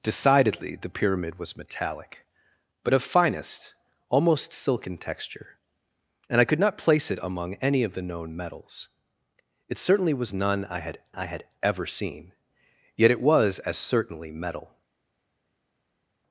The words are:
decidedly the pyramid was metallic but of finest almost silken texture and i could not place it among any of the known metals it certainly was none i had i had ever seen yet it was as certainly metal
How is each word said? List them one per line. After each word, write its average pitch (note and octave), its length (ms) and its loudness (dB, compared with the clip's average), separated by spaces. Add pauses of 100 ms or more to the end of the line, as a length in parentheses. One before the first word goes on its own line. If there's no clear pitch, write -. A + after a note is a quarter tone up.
decidedly A2+ 720 2
the - 140 -12
pyramid F2+ 480 -2
was F2 200 -8
metallic D#2 680 -10 (580)
but C3 100 2
of C3 100 2
finest - 720 0 (340)
almost D#3 420 4
silken A2 460 -2
texture - 600 -10 (720)
and A#2+ 100 4
i B2 60 8
could - 140 2
not G3+ 180 2
place D#3 340 2
it F2+ 100 -2
among F2+ 340 -4
any C3+ 280 0
of G2+ 80 -2
the F#2 100 -6
known E2+ 360 -6
metals E2 500 -10 (800)
it - 100 -6
certainly F#3 360 2
was B2 200 -2
none G2 300 0
i F2+ 160 -6
had D#2+ 200 -8 (100)
i F#2 160 -8
had E2 200 -10 (180)
ever F#2 220 0
seen D#2+ 480 -8 (640)
yet A2+ 140 8
it A2 100 0
was B2 380 4
as - 180 -4
certainly E2 520 -2
metal D#2+ 460 -8 (1600)